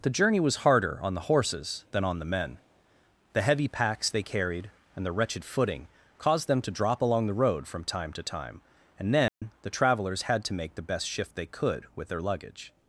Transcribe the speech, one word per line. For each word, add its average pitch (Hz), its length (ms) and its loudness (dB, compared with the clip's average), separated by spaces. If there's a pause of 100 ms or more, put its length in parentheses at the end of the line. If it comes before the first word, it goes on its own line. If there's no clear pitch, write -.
The 139 60 2
journey 202 300 4
was 151 280 2
harder 113 360 4
on 95 100 0
the 85 140 -6
horses 117 640 0
than 98 120 2
on 90 140 0
the 80 80 -6
men. 82 320 -2 (760)
The 104 100 2
heavy 143 240 2
packs 110 420 0
they 107 140 0
carried, 92 480 -2 (240)
and 95 100 -4
the 90 60 0
wretched 98 340 -2
footing, 104 440 -2 (280)
caused 156 300 0
them 135 160 4
to - 80 -6
drop 107 320 0
along 117 240 4
the 101 80 0
road 101 320 2
from 87 160 -8
time 82 300 -4
to 82 100 -10
time, 67 380 -8 (360)
and 101 160 0
then 123 380 0 (100)
the - 80 -8
travelers 104 540 2
had 113 220 2
to 101 100 -2
make 82 180 -6
the 82 140 -10
best 90 200 -4
shift - 280 -6
they 85 100 -6
could 95 400 -2 (100)
with 76 140 -8
their 85 140 -4
luggage. - 500 -6 (160)